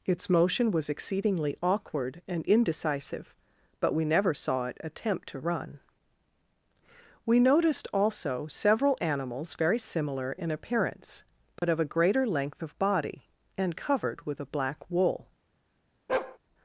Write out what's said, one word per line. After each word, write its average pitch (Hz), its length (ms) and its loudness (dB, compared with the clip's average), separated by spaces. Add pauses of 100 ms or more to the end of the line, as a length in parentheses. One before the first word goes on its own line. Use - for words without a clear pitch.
Its - 240 0
motion 180 420 4
was 160 180 0
exceedingly 180 720 -2
awkward 165 640 -2
and 175 180 -4
indecisive, 165 880 0 (460)
but - 140 0
we 160 120 0
never 165 280 2
saw 131 320 -2
it - 160 -8
attempt - 480 -4
to 151 100 -10
run. 147 400 -4 (1500)
We 233 140 6
noticed 294 540 4
also 160 540 -2
several 226 520 2
animals 139 540 -4
very 170 240 0
similar 139 560 -4
in 170 160 -6
appearance, - 760 -4 (320)
but 170 140 0
of 160 100 2
a 160 60 2
greater 190 400 2
length 147 380 -2
of 151 160 -12
body, 190 480 -2 (300)
and 180 200 -2
covered 143 480 -2
with 147 140 -4
a 143 80 -8
black 139 420 -4
wool. 175 380 0 (1400)